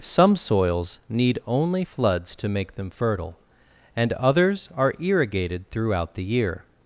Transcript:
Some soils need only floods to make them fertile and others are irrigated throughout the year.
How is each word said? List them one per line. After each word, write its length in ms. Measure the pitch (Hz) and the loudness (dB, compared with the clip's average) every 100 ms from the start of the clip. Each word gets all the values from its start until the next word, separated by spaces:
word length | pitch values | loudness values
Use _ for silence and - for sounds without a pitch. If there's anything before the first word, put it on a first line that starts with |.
Some 320 | - - 190 | 0 4 4
soils 640 | 202 - 101 92 87 85 - - | 4 2 2 2 0 -4 -10 -6
need 320 | 113 123 123 | 0 2 0
only 400 | - 127 170 185 | -2 0 0 -2
floods 520 | 180 - 113 90 87 - | -4 0 0 0 -4 -6
to 120 | 104 | -4
make 260 | 101 92 | -2 -4
them 140 | - 95 | -8 -12
fertile 480 | - 117 98 82 82 _ _ _ _ _ - | -4 -2 -2 -6 -12 _ _ _ _ _ -2
and 160 | 117 | -2
others 560 | - 127 143 180 202 - 104 | 2 2 4 2 0 -8 -2
are 160 | 131 - | -2 0
irrigated 640 | 175 190 120 98 87 90 92 | 0 0 0 -2 -2 -6 -6
throughout 440 | 113 113 92 85 | -4 0 0 -2
the 80 | - | -6
year. 440 | 92 120 101 85 - _ | -2 0 0 -4 -14 _